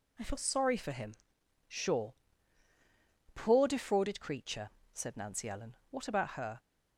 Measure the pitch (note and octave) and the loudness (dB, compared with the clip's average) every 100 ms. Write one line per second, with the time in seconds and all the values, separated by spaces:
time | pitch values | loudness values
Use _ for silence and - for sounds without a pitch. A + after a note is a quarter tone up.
0 | _ - A3 - - C4+ C4 A#3+ - B2 | _ -8 -4 -2 0 4 4 2 -2 -6
1 | G#2+ A2 _ _ _ _ _ - - C3+ | -8 -10 _ _ _ _ _ -4 2 2
2 | G#2+ _ _ _ _ _ _ _ _ _ | 0 _ _ _ _ _ _ _ _ _
3 | _ _ - - A3 B3 C#4 C4+ - G3+ | _ _ -16 -6 6 6 8 2 2 2
4 | G3 G3 - C#3 - A#2 G#2 _ _ - | 2 -4 -6 -6 -6 -8 -8 _ _ -10
5 | B2+ A2+ G#2 A2 A2+ G2 A2+ - _ C4 | -8 -6 -8 -6 -6 -8 -10 -18 _ -8
6 | - G#3 G3 - A#2 A2+ _ _ _ | 0 0 0 -4 -6 -8 _ _ _